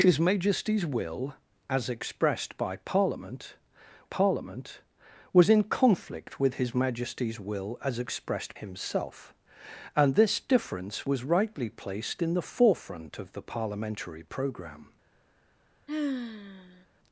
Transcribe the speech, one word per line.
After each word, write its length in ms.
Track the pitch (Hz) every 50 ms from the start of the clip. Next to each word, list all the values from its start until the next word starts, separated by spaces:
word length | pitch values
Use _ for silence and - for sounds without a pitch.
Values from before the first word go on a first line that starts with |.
| 214
His 160 | 185 147 135
majesty's 640 | 165 175 208 190 170 202 185 - - - 214 214 175
will 520 | 156 135 113 95 82 82 95 127 143 - _ _ _ _ _ _ -
as 180 | 135 135 107
expressed 680 | 120 120 113 - - - _ 160 151 123 - - - -
by 200 | - 120 95 95
Parliament 800 | 98 _ - - 190 202 160 104 73 90 95 120 127 - - - _ _ _ _ - - - - -
Parliament 800 | - _ - - 190 202 165 98 71 90 95 127 131 - - - _ _ _ _ - - - - - - -
was 160 | 180 170 165
in 140 | 220 214 208
conflict 760 | 214 - - 262 247 190 - - - 87 80 - - - -
with 140 | 139 131 113
his 180 | - 127 120
majesty's 680 | 123 127 131 131 120 113 120 - - - 127 113 110 110
will 400 | 95 101 104 98 95 104 123 -
as 160 | - 139 123
expressed 580 | 117 123 - - - _ - 113 92 - -
himself, 840 | - - 117 98 90 - - - - 180 - - - - - - _ _ _ _ - - - - - - - - _
and 200 | 151 147 139 135
this 260 | 190 220 202 - -
difference 680 | _ - 269 233 - - - 90 90 101 - - -
was 200 | 139 139 120 120
rightly 460 | 143 165 185 220 214 - 147 127 107
placed 520 | - - - 101 98 104 110 - - -
in 140 | 170 165 170
the 120 | 180 -
forefront 680 | - - - 247 226 170 - - - 92 82 80 78 -
of 140 | - 98 -
the 100 | - 101
Parliamentary 800 | - - - 117 113 104 101 101 110 110 107 - - 90 78 80
programme. 680 | 82 _ - - 135 139 - - 87 80 76 76 73 - _ _ _ _ _ _ _ _ _ _ _ _ _ _ _ _ _ _ _ - 302 311 294 285 269 247 240 226 220 208 202 196 196 190 185 180 180 180 180 _ _ _ _ _